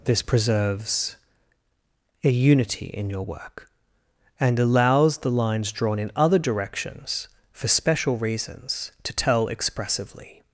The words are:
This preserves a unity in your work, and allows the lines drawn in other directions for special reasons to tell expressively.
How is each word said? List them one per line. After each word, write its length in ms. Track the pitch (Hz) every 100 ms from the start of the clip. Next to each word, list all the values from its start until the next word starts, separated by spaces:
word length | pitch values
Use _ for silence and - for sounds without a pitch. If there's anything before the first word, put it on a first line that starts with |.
This 180 | - 117
preserves 920 | - 120 107 107 101 101 110 - - - _ _ _ _ _ _ _ _ _ _
a 80 | 147
unity 560 | 123 135 139 113 - -
in 240 | - 101
your 100 | 98
work, 480 | 95 80 - - - _ _ _ _ _ _ _
and 180 | 131 120
allows 600 | 120 123 123 135 156 147
the 120 | 135
lines 420 | 123 113 110 104
drawn 260 | - 113 104
in 120 | 104 -
other 220 | 160 185
directions 880 | 143 104 98 - - - - - - _ _
for 160 | - 113
special 480 | - - 156 - 117
reasons 760 | 113 113 - - - - - _
to 80 | -
tell 360 | - - 117 110
expressively. 920 | 113 - - 101 - 101 - - - _